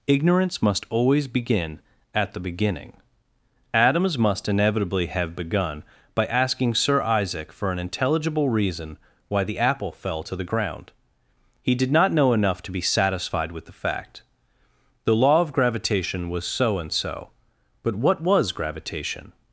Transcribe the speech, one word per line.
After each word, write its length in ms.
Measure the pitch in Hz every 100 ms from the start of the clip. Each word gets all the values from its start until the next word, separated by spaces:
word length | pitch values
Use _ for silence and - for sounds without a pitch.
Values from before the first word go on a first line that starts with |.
| -
Ignorance 540 | 139 160 180 185 -
must 240 | 104 98 -
always 380 | 113 123 147 135
begin 520 | 117 117 107 82 78 _ _ _
at 200 | 107 98
the 60 | -
beginning. 580 | 90 87 107 82 - - _ _ _ _ _ _ _
Adams 440 | 113 120 151 190 143
must 320 | 110 95 -
inevitably 580 | 101 104 107 95 95 85
have 280 | 92 85
begun 480 | 82 82 101 85 76 - - _
by 100 | -
asking 500 | 110 123 131 - 123
Sir 260 | 113 - 139
Isaac 520 | 110 110 98 85 76
for 180 | - 98
an 80 | 90
intelligible 720 | 90 - 135 156 156 156 143
reason 480 | 110 98 82 78 78 _ _ _
why 160 | 101
the 160 | 95 87
apple 320 | 120 139 95
fell 320 | - 95 80
to 140 | 80
the 100 | 90
ground. 460 | 87 113 98 73 - _ _ _ _ _ _ _
He 140 | -
did 160 | 123 127
not 220 | 156 185
know 200 | 160 135
enough 300 | 113 101 90
to 80 | -
be 100 | 92
satisfied 720 | - - 98 95 - 87 82
with 140 | 85
the 80 | -
fact. 500 | - 90 78 - - _ _ _ _ _ _ _ _
The 100 | -
Law 260 | 110 135 156
of 120 | 160
Gravitation 760 | 139 123 113 - 101 87 92 87
was 160 | 87
so 340 | - - 120 95
and 120 | 80
so, 400 | - 82 - - _ _ _ _ _
but 120 | 117
what 260 | 104 143 185
was 300 | 170 196 98
Gravitation? 840 | - 78 76 - 80 - - 78 _ _